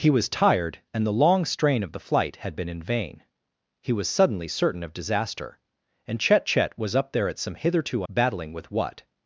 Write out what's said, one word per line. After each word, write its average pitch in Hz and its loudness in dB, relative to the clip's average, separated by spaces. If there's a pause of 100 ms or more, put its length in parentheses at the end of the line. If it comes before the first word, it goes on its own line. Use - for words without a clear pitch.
He 151 6
was 123 2
tired 92 2 (160)
and 110 2
the 107 2
long 165 4
strain 135 2
of 82 -6
the 87 -8
flight 92 0
had 87 -6
been 85 -4
in 85 -6
vain. 98 -4 (640)
He 127 0
was 104 -2
suddenly 107 2
certain 95 0
of 82 -8
disaster. 87 -4 (480)
And 113 -4
Chet - 4
Chet - 0
was 107 -4
up 135 0
there 107 2
at 85 -4
some - -8
hitherto 156 -2
battling 95 -2
with 82 -10
what? 85 -4 (240)